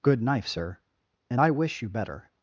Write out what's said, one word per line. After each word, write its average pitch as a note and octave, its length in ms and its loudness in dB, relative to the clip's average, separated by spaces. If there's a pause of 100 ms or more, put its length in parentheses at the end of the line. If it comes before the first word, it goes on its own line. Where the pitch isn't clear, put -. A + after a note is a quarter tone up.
Good C#3 180 4
knife, A#2+ 260 0
sir, E2+ 320 -6 (500)
and B2 120 2
I D#3 120 6
wish D3+ 300 -2
you A2 80 -6
better.' F#2+ 420 -8 (120)